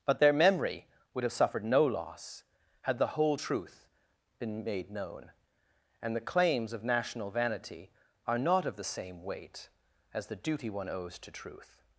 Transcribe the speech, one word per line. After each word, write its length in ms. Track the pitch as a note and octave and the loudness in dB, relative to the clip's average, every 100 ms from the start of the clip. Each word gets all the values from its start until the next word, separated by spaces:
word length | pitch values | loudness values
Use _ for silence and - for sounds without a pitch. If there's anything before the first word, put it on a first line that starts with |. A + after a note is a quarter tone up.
But 140 | - C3+ | 2 6
their 140 | D3 | 6
memory 540 | D3 F3 F3+ G#2+ E2 - _ _ | 8 6 6 0 -2 -12 _ _
would 100 | B2+ | -2
have 100 | A#2+ | -2
suffered 300 | - A#2+ A2 | 4 2 4
no 220 | A2 B2+ | 4 6
loss 580 | D3 F#2+ D#2+ E2 - - _ _ _ _ | 6 2 -4 -10 -14 -16 _ _ _ _
had 160 | - A#2+ | -2 2
the 100 | A#2+ | 0
whole 300 | D3 D3+ | 4 2
truth 520 | C#3+ - B2+ F2 - _ _ _ _ _ _ | 2 0 -4 -4 -16 _ _ _ _ _ _
been 240 | A2 G#2+ | -6 -4
made 260 | G#2+ G2+ F#2 | -4 -4 -4
known; 420 | G2+ F#2 E2 C#2+ _ _ _ _ _ _ _ | -8 -8 -10 -16 _ _ _ _ _ _ _
and 140 | A#2 | -4
the 60 | A2+ | -4
claims 520 | - F3+ F3+ C3 A2 | 0 2 4 2 -2
of 100 | A2 | -6
national 480 | A#2 A#2+ A2+ A#2+ G2+ | -2 -2 -2 -8 -4
vanity 600 | G#2+ A#2+ G#2 - E2 F#2 _ _ _ | -2 -2 -2 -8 -14 -16 _ _ _
are 120 | - A#2+ | -4 0
not 280 | D3 F#3 | 2 2
of 100 | D3+ | 0
the 80 | G2+ | -6
same 400 | G2 - F#2 F2+ | -8 -8 -10 -10
weight 460 | F2+ F#2 D#2+ - - _ _ _ _ | -8 -8 -10 -18 -20 _ _ _ _
as 140 | A2 G#2 | -8 -6
the 80 | |
duty 340 | G2 D#3+ D3+ A#2 | -6 -4 -4 -4
one 200 | G2+ F#2 | -6 -4
owes 300 | F#2 F2+ - | -4 -6 -10
to 120 | - | -16
truth. 520 | - - - - _ _ | -14 -14 -14 -20 _ _